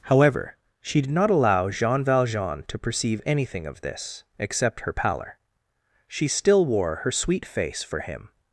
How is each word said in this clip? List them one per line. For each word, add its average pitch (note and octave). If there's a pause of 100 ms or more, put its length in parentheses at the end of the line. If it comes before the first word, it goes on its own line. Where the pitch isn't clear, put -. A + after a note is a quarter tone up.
However, C3+ (240)
she -
did C3+
not F#3
allow G#2
Jean A#2+
Valjean A2
to -
perceive A2
anything A#2
of C#2
this, - (160)
except -
her E2
pallor. - (720)
She -
still G3
wore F#2+
her -
sweet -
face -
for -
him. C#2+ (220)